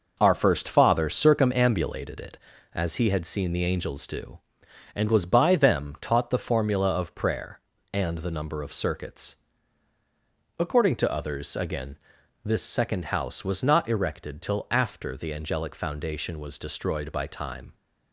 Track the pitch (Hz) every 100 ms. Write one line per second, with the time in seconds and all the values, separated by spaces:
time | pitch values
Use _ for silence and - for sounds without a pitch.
0 | _ _ 101 90 101 87 - - 123 82
1 | 78 - 151 147 127 123 123 98 71 67
2 | 73 - - - - - _ - 87 -
3 | 113 95 85 104 90 87 90 92 82 69
4 | - 76 - - _ _ _ - - -
5 | 107 110 90 120 156 180 131 76 73 71
6 | - 120 - 123 - 117 107 101 95 87
7 | 87 - 92 71 - - _ _ _ 101
8 | 90 85 85 80 76 78 71 - 90 76
9 | 69 - - - _ _ _ _ _ _
10 | _ _ _ _ _ - 170 247 202 117
11 | 113 73 73 71 69 - 87 78 67 71
12 | _ _ _ _ 104 110 - - 117 95
13 | 82 87 65 - 95 95 131 156 - 110
14 | 85 - 76 73 - 104 - 123 117 -
15 | 69 65 80 76 85 80 80 - 80 73
16 | 80 78 - 80 73 - 78 - 92 78
17 | 73 73 69 - 71 64 76 _ _ _
18 | _